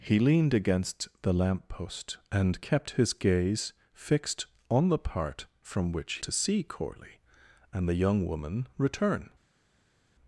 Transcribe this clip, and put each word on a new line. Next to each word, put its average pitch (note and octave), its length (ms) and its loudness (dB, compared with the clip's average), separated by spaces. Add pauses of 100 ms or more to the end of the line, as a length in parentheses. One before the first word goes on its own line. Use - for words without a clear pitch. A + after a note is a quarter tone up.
He G#2+ 140 4
leaned C#3+ 380 4
against F#2+ 540 0 (120)
the G2 100 2
lamp F2+ 360 2
post - 500 -10 (140)
and F#2 280 2
kept - 380 -2
his A#2+ 160 2
gaze F#2 600 0 (200)
fixed - 540 -4 (200)
on D3 220 2
the E3 80 2
part - 480 -6 (160)
from F2 300 -2
which E2 280 -6
to - 100 -8
see G3+ 320 -2
Corley - 580 -10 (520)
and F2+ 160 0
the F2 60 2
young F#2+ 320 2
woman E2 420 -6 (100)
return. C#3 520 0 (1000)